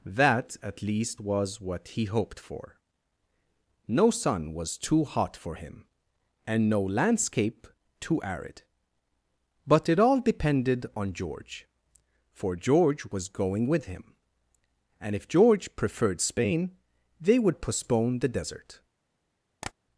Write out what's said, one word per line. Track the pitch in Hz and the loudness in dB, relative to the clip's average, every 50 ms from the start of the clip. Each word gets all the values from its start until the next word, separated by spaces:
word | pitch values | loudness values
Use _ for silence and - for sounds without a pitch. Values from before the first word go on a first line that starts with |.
| _ | _
That | 104 95 113 143 143 117 - - - - - - | -8 0 4 4 4 4 2 0 -6 -14 -10 -10
at | 104 - - | -10 -8 -6
least | 104 101 107 107 113 - - - | -4 -2 0 0 -2 -2 -6 -8
was | 104 98 101 101 101 98 101 - | -4 0 0 0 0 0 -4 -8
what | 92 92 87 87 _ - | -8 -8 -8 -8 _ -8
he | - 117 113 | -4 -4 -4
hoped | 98 107 117 92 - - - | 0 0 -2 -2 -2 -8 -20
for: | - - - - - - _ _ _ _ _ _ _ _ _ _ _ _ _ _ _ _ _ _ _ _ _ _ _ - | -16 -14 -14 -14 -14 -16 _ _ _ _ _ _ _ _ _ _ _ _ _ _ _ _ _ _ _ _ _ _ _ -2
no | 110 151 214 233 | 2 4 4 4
sun | 226 - - 151 113 87 78 78 | 2 2 -2 -2 -2 -2 -4 -6
was | 80 82 82 82 - | -6 -6 -6 -8 -8
too | - - - 160 160 | -10 -2 0 2 2
hot | 151 - - 120 98 87 - | 2 0 0 -2 -2 -2 -4
for | - - 87 78 | -12 -12 -12 -10
him | - - - - - - _ _ _ _ _ _ _ _ _ _ _ _ | -10 -12 -16 -16 -18 -20 _ _ _ _ _ _ _ _ _ _ _ _
and | - 110 113 110 107 | -2 0 2 2 4
no | 107 104 | 2 2
landscape | 98 95 98 113 160 220 240 214 - - - 135 104 110 - _ - - _ _ _ _ _ _ | 0 0 0 0 2 2 2 0 0 -2 0 0 0 0 -2 _ -20 -20 _ _ _ _ _ _
too | - - 165 147 | -4 -2 -2 -2
arid. | - 98 90 73 - - - - _ _ _ _ _ _ _ _ _ _ _ _ _ _ _ _ _ _ _ _ _ | -2 -6 -8 -8 -10 -14 -16 -18 _ _ _ _ _ _ _ _ _ _ _ _ _ _ _ _ _ _ _ _ _
But | 135 147 160 - - | 4 4 4 4 2
it | 165 170 | 4 6
all | 220 254 277 262 | 6 6 4 4
depended | - 226 - - - 147 147 135 123 131 127 123 127 - _ | 2 0 0 2 0 2 2 2 2 2 0 0 -4 -8 _
on | 107 101 98 87 | -4 -4 -4 -4
George; | - 92 80 69 - - - - - - _ _ _ _ _ _ _ _ _ _ _ _ _ _ | -6 -6 -8 -8 -10 -12 -16 -18 -18 -18 _ _ _ _ _ _ _ _ _ _ _ _ _ _
for | - - 95 90 | -4 -4 -4 -4
George | 85 - 123 139 165 180 139 147 147 - | -2 2 4 4 6 6 4 2 -2 -8
was | 101 - 98 90 92 | -8 -8 -8 -8 -8
going | - - 98 92 98 107 120 127 | -4 -2 -2 0 0 0 0 0
with | 165 160 - | 0 -2 -2
him, | - 90 - - _ _ _ _ _ _ _ _ _ _ _ _ _ _ _ _ _ _ _ | -6 -14 -14 -16 _ _ _ _ _ _ _ _ _ _ _ _ _ _ _ _ _ _ _
and | - 104 101 | -6 -4 -4
if | 98 - - | -4 -6 0
George | - 165 220 240 214 202 - - _ | 4 6 6 6 6 2 -2 -12 _
preferred | - 123 104 - - 120 101 90 82 | -4 -4 -4 -2 0 0 0 0 -2
Spain | - - - 120 117 104 175 160 185 180 - _ _ _ _ _ _ _ _ _ | -4 -4 0 0 0 2 0 0 -2 -4 -8 _ _ _ _ _ _ _ _ _
they | 156 185 240 254 | 2 2 4 4
would | 226 190 151 - | 4 2 0 0
postpone | - - 113 - - - 123 113 113 123 127 123 | -6 -6 -6 -6 -2 0 0 0 2 0 -2 -2
the | 135 131 | -2 -4
desert. | 110 98 80 - - - _ - - - _ _ _ _ _ _ _ _ _ _ _ _ _ _ _ _ - - _ _ _ _ _ | -4 -6 -8 -8 -12 -14 _ -20 -20 -20 _ _ _ _ _ _ _ _ _ _ _ _ _ _ _ _ -14 -14 _ _ _ _ _